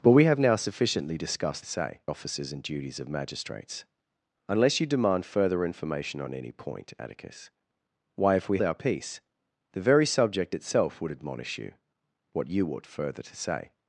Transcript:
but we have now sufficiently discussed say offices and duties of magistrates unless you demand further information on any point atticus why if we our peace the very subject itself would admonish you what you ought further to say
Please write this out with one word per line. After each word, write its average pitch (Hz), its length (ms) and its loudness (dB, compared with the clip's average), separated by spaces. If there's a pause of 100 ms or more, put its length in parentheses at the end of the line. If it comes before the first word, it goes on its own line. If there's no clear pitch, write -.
but 120 100 8
we 143 140 10
have 151 140 4
now 127 160 6
sufficiently 95 600 -2
discussed - 480 -4
say - 400 -6
offices 71 480 -8
and 69 80 -10
duties 69 380 -8
of 65 100 -10
magistrates 67 760 -8 (640)
unless 113 320 4
you 160 60 2
demand 110 400 2
further 92 400 0
information 76 560 -6
on 65 120 -8
any 62 180 -10
point - 460 -12
atticus - 520 -16 (680)
why 98 200 4
if 92 120 0
we 98 140 2
our 85 120 2
peace - 480 -4 (500)
the 95 100 -6
very 143 240 6
subject 98 500 0
itself 85 480 0
would 80 100 -4
admonish 65 460 -8
you 53 160 -12 (580)
what 67 160 -2
you 92 240 0
ought - 140 -8
further - 360 -6
to - 140 -16
say 69 360 -6 (160)